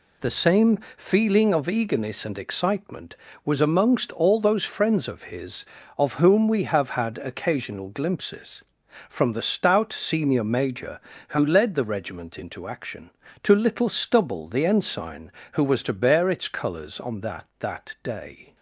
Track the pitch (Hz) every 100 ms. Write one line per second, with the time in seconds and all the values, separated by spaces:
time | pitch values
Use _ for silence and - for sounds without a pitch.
0 | _ _ 120 - 170 196 226 214 - -
1 | - 196 220 202 220 170 143 220 214 127
2 | 107 104 110 98 92 - 180 202 - -
3 | 85 - - - - 143 151 170 226 254
4 | - - 170 220 208 214 - - 214 208
5 | 113 85 - 92 87 - - - - -
6 | 143 - 175 208 220 220 131 156 135 -
7 | 117 117 131 - - 147 117 101 98 101
8 | 156 185 - - - - _ _ _ -
9 | - - 127 110 - - 180 196 220 -
10 | - 160 147 127 107 120 135 131 80 80
11 | - - - 147 147 180 226 147 107 101
12 | - 90 85 - 87 - 92 123 - -
13 | 82 _ - - - 202 226 - 240 -
14 | - 233 147 90 80 120 165 214 - -
15 | 82 78 80 - - - 139 131 - 98
16 | 123 156 180 175 - - 110 82 - -
17 | 131 107 104 82 - _ 107 90 - -
18 | 131 104 73 - - _